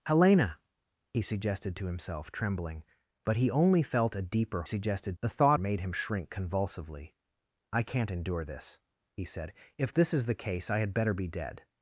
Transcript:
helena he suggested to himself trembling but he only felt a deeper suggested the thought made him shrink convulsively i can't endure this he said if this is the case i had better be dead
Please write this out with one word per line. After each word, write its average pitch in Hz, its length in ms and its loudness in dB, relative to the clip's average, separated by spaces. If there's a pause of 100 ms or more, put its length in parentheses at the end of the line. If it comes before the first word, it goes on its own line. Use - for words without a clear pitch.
helena 160 540 6 (540)
he 117 80 2
suggested 101 540 -2
to 98 100 -6
himself 87 460 -6
trembling 85 520 -4 (420)
but 110 120 0
he 120 140 4
only 170 320 4
felt 117 320 0
a 98 60 -2
deeper 95 420 0
suggested 98 580 -4
the 110 100 -2
thought 143 300 4
made 98 220 -2
him 92 120 -4
shrink 95 380 -4
convulsively 85 840 -6 (580)
i 117 100 0
can't 113 280 -2
endure 87 340 -4
this - 360 -10 (360)
he 95 80 -6
said 82 280 -8 (260)
if 135 140 -2
this 165 220 4
is 127 120 0
the 117 80 0
case 90 360 -4
i 107 100 0
had 101 140 -2
better 110 200 2
be 92 140 -2
dead 82 360 -8 (180)